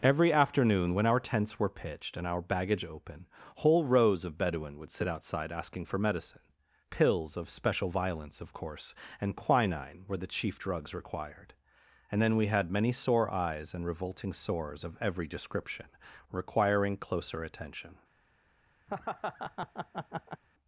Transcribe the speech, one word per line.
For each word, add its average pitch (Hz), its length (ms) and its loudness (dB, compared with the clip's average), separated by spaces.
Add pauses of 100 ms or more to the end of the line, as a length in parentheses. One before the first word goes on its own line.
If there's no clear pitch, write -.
Every 151 300 6
afternoon, 110 600 6
when 107 100 4
our 117 140 4
tents 107 400 0
were 101 100 2
pitched - 480 -8
and 87 80 -6
our 87 160 -2
baggage 92 420 0
open, 80 440 -12 (300)
whole 160 280 6
rows 113 400 6
of 80 120 -6
Bedouin 78 420 -2
would 78 100 -12
sit - 180 -4
outside 80 440 -4
asking 85 340 -6
for 95 140 -4
medicine; 101 420 -2 (480)
pills, 95 480 2
of 85 140 -6
special - 380 -2
violence 87 540 -2
of 82 120 -12
course, - 420 -10 (260)
and 101 140 -2
quinine 92 720 0
were 98 100 -4
the 87 120 -6
chief - 320 -4
drugs 82 360 -6
required, 78 600 -10 (560)
and 104 100 2
then 113 140 4
we 110 140 4
had 101 240 2
many 104 180 2
sore 117 400 2
eyes 80 420 -4
and 87 140 -6
revolting 90 460 -4
sores 80 500 -6
of 85 180 -10
every 90 280 -2
description, - 580 -8 (460)
requiring 101 640 2
closer 85 480 -6
attention. 80 540 -12 (2750)